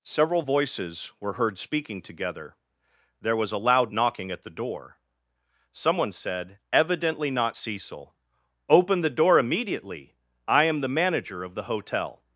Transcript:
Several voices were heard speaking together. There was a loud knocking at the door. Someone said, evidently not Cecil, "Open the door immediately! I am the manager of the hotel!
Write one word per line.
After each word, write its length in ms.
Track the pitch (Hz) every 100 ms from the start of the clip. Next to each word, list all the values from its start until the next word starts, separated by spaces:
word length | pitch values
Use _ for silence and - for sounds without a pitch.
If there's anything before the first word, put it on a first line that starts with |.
Several 380 | - - 160 175
voices 720 | 135 143 143 - 87 82 - _
were 140 | 101
heard 240 | 98 113 95
speaking 440 | - 151 147 98
together. 540 | - 82 92 85 78 _ _ _ _ _ _ _
There 140 | 107
was 160 | 113 107
a 60 | 104
loud 340 | 117 127 117
knocking 400 | 104 117 - 95
at 120 | 90
the 60 | 101
door. 480 | 82 120 85 65 - _ _ _ _ _ _ _
Someone 400 | - 156 185 123
said, 460 | - 101 90 90 98 _
evidently 580 | 135 160 170 165 151 147
not 280 | 127 117
Cecil, 600 | 104 120 101 - 76 71 _ _ _ _ _ -
"Open 320 | 160 180 185
the 80 | 160
door 300 | 135 175 165
immediately! 760 | 120 180 214 143 98 82 67 _ _ _ -
I 180 | 131
am 160 | 160 156
the 80 | 131
manager 540 | 143 180 156 92 92
of 120 | 90
the 80 | 92
hotel! 580 | 101 110 - 110 80 - _